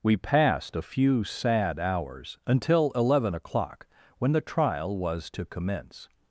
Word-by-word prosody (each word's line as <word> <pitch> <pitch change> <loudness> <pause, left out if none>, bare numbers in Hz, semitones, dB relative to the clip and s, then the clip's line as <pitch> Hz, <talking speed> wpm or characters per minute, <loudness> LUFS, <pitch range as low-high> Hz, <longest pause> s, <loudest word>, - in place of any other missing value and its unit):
We 110 0 +4
passed 145 +7 +2
a - - -2
few 130 -3 +2
sad 105 - 0
hours, 85 -8 -5
until 145 +4 +3
eleven 120 -5 +3
o'clock, 85 - -5 0.3
when 130 +3 +1
the 155 0 +3
trial 140 - -1
was 85 -2 -4
to - - -8
commence. 95 +3 -7
110 Hz, 145 wpm, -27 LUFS, 90-135 Hz, 0.3 s, We